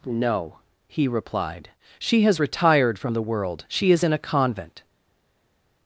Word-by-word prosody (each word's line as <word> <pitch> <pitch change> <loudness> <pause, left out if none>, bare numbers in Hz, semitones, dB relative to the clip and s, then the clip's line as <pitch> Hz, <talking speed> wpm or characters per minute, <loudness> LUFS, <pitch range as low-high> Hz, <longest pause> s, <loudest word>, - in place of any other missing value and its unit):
"No," 115 - -3 0.3
he 150 -3 -1
replied. 115 -5 -5 0.3
"She 230 -2 +2
has 210 -6 +4
retired 145 - +3
from 120 -1 -4
the 110 -1 -3
world, 95 -8 -5
she 190 - +1
is 175 0 +4
in 165 -3 +2
a 155 - +1
convent. 130 -8 -3
125 Hz, 145 wpm, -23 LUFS, 115-160 Hz, 0.3 s, has